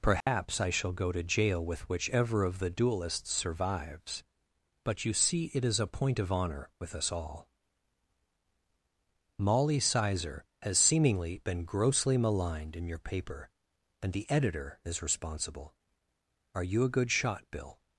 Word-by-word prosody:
Perhaps - - +1
I 90 - 0
shall 90 +1 0
go 90 -1 -2
to 90 -1 -3
jail 90 0 +2
with 85 0 -7
whichever 110 +4 +1
of 90 0 -1
the 90 -2 -3
duelists 95 -4 -1
survives; 85 -3 -3 0.6
but - - -3
you 110 - 0
see 165 - +4
it 135 -2 -1
is 115 -4 +3
a 110 - +1
point 130 +6 -1
of 100 -3 -2
honor 85 -7 -3
with - - -10
us - - 0
all. 80 -3 -8 1.9
Molly 130 +9 +3
Sizer 100 -8 +1 0.2
has - - +4
seemingly 105 - +5
been 85 -2 -4
grossly 130 - +3
maligned 90 -9 -1
in 85 0 -7
your 85 -1 -7
paper, 95 +3 -8 0.5
and 95 - -3
the 100 +3 -6
editor 105 - 0
is 85 0 -5
responsible. 75 -3 -3 0.8
Are 90 - -3
you 110 +7 +1
a 130 0 0
good 125 -2 +2
shot, - - +1
Bill?" - - -12
95 Hz, 150 wpm, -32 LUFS, 85-115 Hz, 1.9 s, seemingly